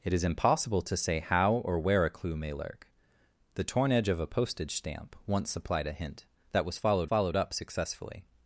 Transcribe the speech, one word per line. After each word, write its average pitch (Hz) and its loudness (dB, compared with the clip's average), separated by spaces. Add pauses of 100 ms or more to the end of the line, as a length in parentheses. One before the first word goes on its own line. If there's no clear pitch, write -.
It 87 0
is 85 2
impossible 104 2
to - -4
say 82 0
how 92 2
or 92 0
where 92 4
a 78 0
clue 82 -6
may 78 -4
lurk. - -10 (640)
The 98 -4
torn 135 0
edge 117 4
of 87 2
a 78 -2
postage - -2
stamp - -8 (100)
once 101 0
supplied 80 -2
a 73 -4
hint - -8 (260)
that 90 2
was 90 -4
followed 95 2
followed 98 2
up 95 0
successfully. - -8 (180)